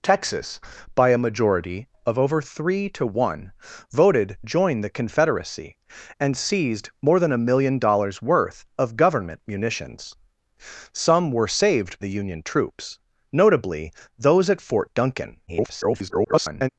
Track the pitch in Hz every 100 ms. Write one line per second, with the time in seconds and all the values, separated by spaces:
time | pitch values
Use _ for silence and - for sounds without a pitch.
0 | - 196 - 78 - - - - - -
1 | 127 120 120 107 107 92 90 90 120 _
2 | - 113 139 156 - - 160 196 196 -
3 | 123 101 117 76 95 - - - - 123
4 | 190 135 101 - 107 160 190 117 104 -
5 | 117 - 160 104 85 - 76 _ _ -
6 | - - 143 131 - 202 139 110 - _
7 | 139 180 170 123 117 131 135 131 113 104
8 | 101 95 117 170 92 - - - 127 113
9 | 170 143 87 80 - 101 113 - 69 60
10 | - - _ _ _ _ - - - -
11 | - 170 170 117 107 - 208 139 90 -
12 | 101 101 98 82 - 156 107 - - -
13 | _ _ _ 139 214 151 95 78 80 -
14 | - _ 135 180 190 185 - 107 - -
15 | 131 - 58 - - 85 - - - -
16 | 98 - - 160 - 143 135